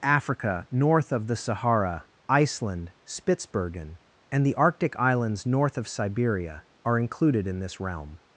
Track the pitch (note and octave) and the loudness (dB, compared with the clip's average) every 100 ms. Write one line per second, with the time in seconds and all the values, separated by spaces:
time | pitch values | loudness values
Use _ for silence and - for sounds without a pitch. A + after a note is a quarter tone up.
0 | C3+ D3 - B2+ A2 F2+ - B2+ D3 D#3+ | 4 2 2 -2 -2 -2 -2 0 4 4
1 | - B2 G#2+ A2+ - G2+ A#2+ A2+ F#2+ E2 | 2 -2 -2 -4 -2 -2 2 2 2 -4
2 | - _ - C#3 D3+ - G#2+ F2 E2+ _ | -10 _ 0 2 2 0 -4 -4 -8 _
3 | - - - F3+ - G#2 F2+ F2 D#2 F2 | -16 -6 -2 -2 -2 -4 -4 -6 -12 -16
4 | _ _ _ C#3 C#3 C3 D#3+ - E3+ - | _ _ _ 0 2 4 2 2 -4 0
5 | B2+ B2 A2+ G#2 B2 C3 C#3+ C3 A2+ - | 2 2 0 -2 0 0 0 -2 -8 -4
6 | G#2 G#2 A#2+ G2 E2 D2+ _ _ A#2 A#2 | -4 0 0 0 -4 -10 _ _ -2 0
7 | A#2+ - D#3+ A#2 F#2+ F#2 F#2 - F#2+ E2+ | -2 0 2 2 0 -4 -6 -6 -6 -6
8 | D2 D#2+ _ | -10 -16 _